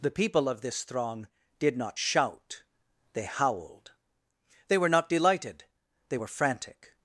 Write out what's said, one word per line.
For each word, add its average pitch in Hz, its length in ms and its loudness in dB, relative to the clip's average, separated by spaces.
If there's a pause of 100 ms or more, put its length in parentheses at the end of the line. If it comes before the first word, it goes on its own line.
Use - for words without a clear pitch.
The 143 100 0
people 175 380 0
of 113 120 -6
this 127 220 -8
throng 117 440 -6 (320)
did 143 180 2
not 117 220 -6
shout, - 640 -2 (520)
they 110 100 -6
howled; 101 640 -2 (800)
they 196 100 4
were 175 100 4
not 165 200 4
delighted, 170 560 2 (440)
they 131 80 -4
were 113 140 -4
frantic. - 640 -4 (120)